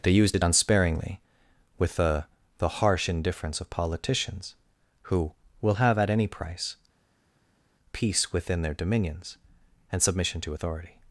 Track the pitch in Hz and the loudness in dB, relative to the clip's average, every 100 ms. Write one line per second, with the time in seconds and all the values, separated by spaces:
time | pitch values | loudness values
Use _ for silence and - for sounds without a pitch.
0 | 98 98 104 95 87 - - 104 87 80 | 6 6 6 4 4 2 4 4 4 0
1 | - 95 _ _ _ _ _ _ 87 - | -6 -12 _ _ _ _ _ _ -2 2
2 | 82 76 73 _ _ _ 85 - 107 90 | 0 0 -4 _ _ _ -4 2 2 2
3 | - 85 85 - 80 76 90 - 85 82 | 0 -2 -2 -4 -8 -8 -8 -4 -4 -4
4 | - 127 - 90 - - _ _ _ _ | -4 -4 -4 -10 -14 -20 _ _ _ _
5 | - 92 78 _ _ - 107 101 123 107 | -2 -2 -2 _ _ -4 -2 2 2 4
6 | 101 110 104 - 82 85 - - _ _ | 2 2 0 -4 -12 -10 -12 -12 _ _
7 | _ _ _ _ _ _ _ _ _ - | _ _ _ _ _ _ _ _ _ -2
8 | 113 92 - 87 - 87 80 76 87 113 | 0 0 -2 -4 -2 -2 -2 -2 0 0
9 | 87 80 - - _ - _ _ _ 92 | 0 -6 -14 -20 _ -20 _ _ _ -2
10 | 98 92 87 85 80 76 87 80 80 - | 0 0 -2 -4 -8 -6 -6 -6 -12 -20
11 | - | -20